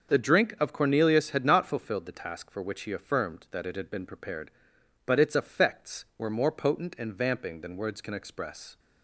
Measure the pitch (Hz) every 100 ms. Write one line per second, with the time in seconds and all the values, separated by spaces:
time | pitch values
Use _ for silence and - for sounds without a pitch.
0 | _ 139 113 175 220 - 151 - 143 143
1 | 160 156 - 139 127 180 - 139 - 101
2 | 87 - 87 85 - 104 92 98 - 92
3 | - 139 92 78 - 92 90 92 90 101
4 | 92 - - 82 78 _ _ _ _ _
5 | - 127 151 147 - - 160 - - -
6 | - _ 110 110 143 156 143 160 170 -
7 | 113 92 127 123 90 82 85 90 110 104
8 | - 104 - - 80 - - - _ _